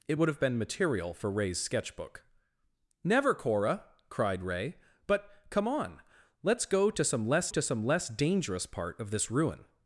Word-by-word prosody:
"It 150 - 0
would 165 +1 +4
have 145 - -7
been 130 -3 +2
material 95 -4 0
for 100 +4 -4
Ray's 100 -3 -1
sketchbook." - - -4 0.8
"Never, 260 +9 +5
Cora!" 105 -2 0 0.2
cried 95 -2 -1
Ray. 90 - -4 0.3
"But 205 0 +1 0.2
come 205 +2 +1
on. 300 +4 -3 0.4
Let's - - +3
go 195 +2 +4
to 170 -7 0
some 135 -7 +1
less 155 +6 +3
to 155 - 0
some 115 -6 -1
less 155 -1 +2
dangerous 125 - 0
part 85 -1 -7
of 110 -3 -8
this 105 -5 +1
ruin. - - 0
135 Hz, 170 wpm, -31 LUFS, -, 0.8 s, Never